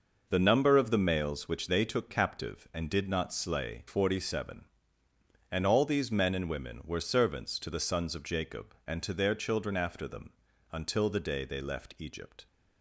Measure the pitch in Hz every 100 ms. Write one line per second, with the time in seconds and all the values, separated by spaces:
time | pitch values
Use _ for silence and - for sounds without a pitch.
0 | _ _ _ 92 95 120 139 139 120 107
1 | 90 80 73 73 - 82 - 90 113 123
2 | - - 92 - 58 - - 82 80 98
3 | 98 95 - - 92 76 64 58 - 101
4 | 95 95 - 71 - - - _ _ _
5 | _ _ _ _ _ 92 98 117 147 143
6 | 120 107 92 92 87 76 62 58 76 85
7 | - 127 113 69 - - - 78 - 87
8 | 85 80 - 82 80 53 50 - - 85
9 | - 92 98 110 - 110 104 98 87 -
10 | 71 53 - _ _ _ _ 80 80 110
11 | 107 98 80 69 65 69 69 65 - -
12 | 78 - - - - _ _ _